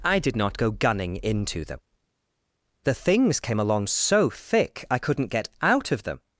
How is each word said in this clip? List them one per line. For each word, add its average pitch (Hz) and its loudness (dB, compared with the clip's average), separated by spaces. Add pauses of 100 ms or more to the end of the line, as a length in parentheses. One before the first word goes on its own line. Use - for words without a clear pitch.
"I 185 2
did 139 0
not 104 0
go 113 2
gunning 101 -2
into 104 -2
them. 65 -10 (1040)
The 135 2
things 214 2
came 113 -2
along 104 0
so 196 2
thick - -2
I 127 0
couldn't 135 -2
get 110 -2 (120)
out 226 0
of 131 -2
them. 76 -8 (200)